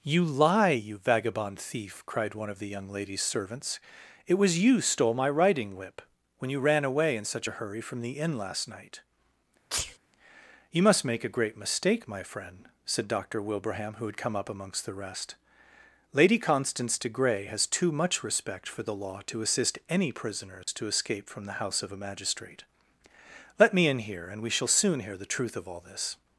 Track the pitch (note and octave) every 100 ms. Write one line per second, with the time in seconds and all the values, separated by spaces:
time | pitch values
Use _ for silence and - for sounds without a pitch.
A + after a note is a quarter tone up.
0 | C#3 E3 E3+ C3+ D#3 G#3 G3 B2+ G#2 G#2
1 | B2+ A2+ A2+ G#2+ G2+ G2 - B2+ G2+ -
2 | - B2 G#2+ G#2+ G#2 G2 G#2 G2 G2 G2+
3 | G2+ G2 - A#2 F#2+ B2 - - - -
4 | - - - F#3+ G3+ E3 A3 A#3 - -
5 | A#2 A#2+ C3+ D3 F#3+ D#3 G#2 F#2+ F#2+ -
6 | - _ _ _ C3 C#3 C#3 D3+ C#3 C3+
7 | D#3+ A#2 G#2 A#2 A2 - G#2+ G#2+ - B2
8 | A#2+ C3+ E3 C3 F#2+ - - G2+ - -
9 | _ _ _ _ _ _ _ - - -
10 | _ _ - - - - _ E3 G#3 F#3
11 | C3+ A#2 A2+ B2 A2 A2 G2+ - F3+ A3+
12 | - G2+ F2+ G#2 F#2+ F#2 - _ - -
13 | G#2 G#2+ - A#2 G2+ G2+ G#2+ G2+ G#2+ G#2
14 | A2 G2 A#2+ G#2 G2 G2+ F#2+ - - G2
15 | F#2+ F#2 - - _ _ - - - _
16 | _ C3+ F3 A3+ - C#3 C3+ - A#2+ -
17 | A#2 G#2+ C3 G2+ G2+ G#2+ - - F3+ D3
18 | F3 - G#2+ - - F#2 - - A2 G2+
19 | G2 F#2+ - A#2 A2 - A#2 - - F3+
20 | E3 - A2+ G2 F#2+ F#2 F#2 - A2 -
21 | - G#2 - - G2+ F#2+ G#2 - F#2+ G2
22 | G2 G2 G2 - A2+ - - _ _ _
23 | - - - - - - A3+ F#3 D#3+ C3
24 | G#2+ F#2 E2+ G#2+ A2+ - B2 - G#3 D3
25 | G2+ F#2+ G2 - A#2+ G#2+ F2+ F2 F#2 G2
26 | - - _